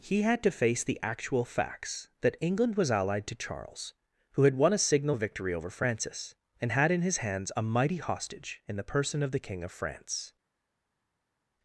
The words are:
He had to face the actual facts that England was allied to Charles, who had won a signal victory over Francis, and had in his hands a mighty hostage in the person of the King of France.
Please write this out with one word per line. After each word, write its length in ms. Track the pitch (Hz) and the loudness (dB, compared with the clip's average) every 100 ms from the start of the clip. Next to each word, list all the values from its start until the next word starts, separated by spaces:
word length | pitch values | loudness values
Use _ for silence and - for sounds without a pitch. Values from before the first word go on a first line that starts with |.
He 200 | - 202 | 2 2
had 180 | 214 233 | 4 4
to 80 | - | 2
face 320 | - 117 120 | 4 2 2
the 160 | - - | -2 -2
actual 420 | 110 113 - 127 | -4 -6 0 0
facts 640 | 120 - 67 - - - - _ | 0 -2 -2 -4 -10 -10 -14 _
that 160 | - - | 0 2
England 380 | 165 196 240 208 | -2 2 2 2
was 120 | 156 | 2
allied 360 | 104 95 104 104 | 4 2 0 -4
to 160 | - | -8
Charles, 520 | - 73 - - - _ _ _ _ | -8 -8 -10 -14 -16 _ _ _ _
who 120 | - | 4
had 120 | 139 131 | 4 6
won 160 | 156 | 4
a 60 | 202 | 4
signal 380 | - 143 147 123 | 4 4 2 0
victory 380 | 104 - 95 | -2 -2 -2
over 160 | 85 87 | -2 -6
Francis, 640 | - 127 117 - - - _ _ _ | -2 -2 -2 -6 -8 -14 _ _ _
and 100 | 123 | 0
had 180 | 117 156 | 2 2
in 120 | 175 | 2
his 160 | 180 - | 0 -2
hands 340 | 110 95 98 | -2 -4 -4
a 80 | - | -2
mighty 360 | 110 117 143 185 | 0 2 2 0
hostage 640 | - 92 - - - - - | -4 -6 -6 -10 -12 -14 -8
in 120 | 104 | -6
the 120 | - | -2
person 320 | 143 143 147 | -2 0 -2
of 100 | 143 | -2
the 80 | 135 | -2
King 220 | - 92 | -4 -8
of 100 | 87 | -8
France. 600 | - 82 65 - - - _ _ _ _ _ _ _ _ _ _ _ _ _ | -6 -6 -6 -8 -8 -10 _ _ _ _ _ _ _ _ _ _ _ _ _